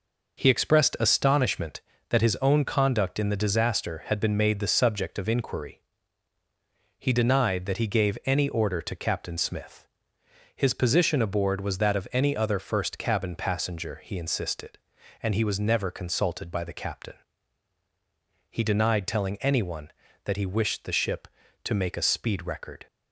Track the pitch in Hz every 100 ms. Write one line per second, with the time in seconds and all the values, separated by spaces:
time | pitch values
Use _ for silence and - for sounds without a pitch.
0 | _ _ _ - 135 120 - 151 - -
1 | 117 - 135 143 123 - 82 - _ _
2 | _ 117 113 101 135 147 139 - 135 113
3 | 95 - 101 101 104 107 117 110 - 80
4 | - 104 107 104 107 104 104 - 120 104
5 | 92 - 95 120 - 85 71 - _ _
6 | _ _ _ _ _ _ _ _ _ _
7 | - 120 120 135 117 92 92 92 110 113
8 | 107 104 - 135 143 117 104 90 - 92
9 | - 95 - 85 - 82 - - _ _
10 | _ _ _ - - - 135 - 120 143
11 | 170 139 107 104 98 95 101 95 104 98
12 | 92 123 143 117 107 98 - 104 95 -
13 | - 104 90 87 95 90 - 85 80 73
14 | - 95 82 - 82 - - - _ _
15 | - - 113 101 107 98 104 113 95 -
16 | 90 - 95 - 85 87 85 - 85 -
17 | - - _ _ _ _ _ _ _ _
18 | _ _ _ _ _ - 107 104 110 107
19 | 95 110 98 101 135 139 90 80 76 _
20 | _ _ - 98 95 101 107 - - 95
21 | - 87 - _ _ _ - 104 92 101
22 | - - 113 95 87 76 - 71 - _
23 | _